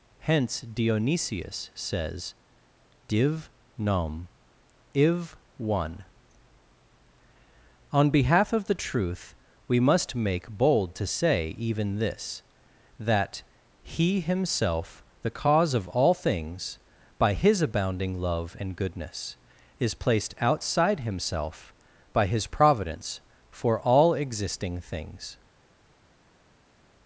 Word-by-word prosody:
Hence 150 Hz, -6 st, +1 dB
Dionysius 115 Hz, -, -1 dB
says -, -, -5 dB, 0.7 s
(Div. 145 Hz, +9 st, 0 dB, 0.3 s
Nom. 90 Hz, -5 st, -2 dB, 0.7 s
iv, 160 Hz, +2 st, +2 dB, 0.2 s
one): 100 Hz, -5 st, -3 dB, 1.9 s
"On 145 Hz, +1 st, +6 dB
behalf 150 Hz, +8 st, +5 dB
of 225 Hz, -3 st, +1 dB
the 205 Hz, -, +2 dB
truth 90 Hz, -, -4 dB, 0.3 s
we 125 Hz, -1 st, +3 dB
must 145 Hz, +3 st, +3 dB
make 100 Hz, -4 st, -2 dB
bold 100 Hz, -, +2 dB
to 105 Hz, -, -4 dB
say 90 Hz, -, +1 dB
even 110 Hz, -3 st, -3 dB
this, 110 Hz, -2 st, -4 dB, 0.6 s
that 105 Hz, -4 st, 0 dB, 0.4 s
He 180 Hz, +4 st, +1 dB
Himself, 170 Hz, -, -1 dB, 0.2 s
the -, -, -2 dB
cause 150 Hz, -1 st, +3 dB
of 105 Hz, -7 st, -1 dB
all 135 Hz, -, +5 dB
things, 85 Hz, -, -4 dB, 0.4 s
by 110 Hz, -3 st, +4 dB
His 205 Hz, -, +4 dB
abounding 95 Hz, -, -1 dB
love 85 Hz, -1 st, -3 dB
and 95 Hz, -3 st, -6 dB
goodness, 95 Hz, 0 st, -6 dB, 0.4 s
is 115 Hz, -, 0 dB
placed 110 Hz, -5 st, 0 dB
outside 165 Hz, -, +2 dB
Himself 90 Hz, -, -5 dB, 0.4 s
by 105 Hz, -4 st, +4 dB
His 105 Hz, 0 st, 0 dB
providence 100 Hz, -, +2 dB, 0.3 s
for 115 Hz, -2 st, 0 dB
all 145 Hz, +7 st, +6 dB
existing 105 Hz, -9 st, -4 dB
things." 85 Hz, -, -11 dB
115 Hz, 100 wpm, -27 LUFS, 95-150 Hz, 1.9 s, On